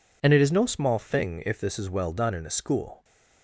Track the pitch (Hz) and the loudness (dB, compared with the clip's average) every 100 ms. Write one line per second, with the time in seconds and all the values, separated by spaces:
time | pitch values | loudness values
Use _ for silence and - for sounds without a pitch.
0 | _ _ 143 147 143 175 240 - 139 113 | _ _ 4 6 6 2 0 0 0 -2
1 | - 139 113 82 - 107 101 - 98 95 | -2 -4 -2 -6 -6 -4 -4 -4 -6 -4
2 | 87 87 117 90 78 - - 127 73 - | -4 -2 -4 -4 -6 -8 -2 -2 -2 -16
3 | _ _ _ _ | _ _ _ _